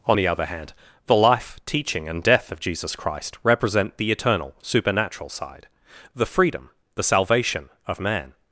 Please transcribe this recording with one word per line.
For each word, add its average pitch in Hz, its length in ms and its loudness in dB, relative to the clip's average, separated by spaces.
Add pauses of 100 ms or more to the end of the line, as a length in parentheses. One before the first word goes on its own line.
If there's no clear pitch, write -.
On 110 120 4
the 95 120 2
other 85 180 0
hand, 80 280 -12 (340)
the 120 80 6
life, 117 500 4
teaching, 92 420 -6
and 82 160 -6
death 120 280 4
of 85 100 -12
Jesus 82 340 -6
Christ - 480 -8
represent 107 540 0
the 110 140 -4
eternal, 95 500 -2
supernatural 101 680 -2
side, - 380 -14 (480)
the 117 120 0
freedom, 139 420 0 (260)
the 101 80 -4
salvation 98 640 0 (180)
of 92 140 -6
man. 92 340 -4 (180)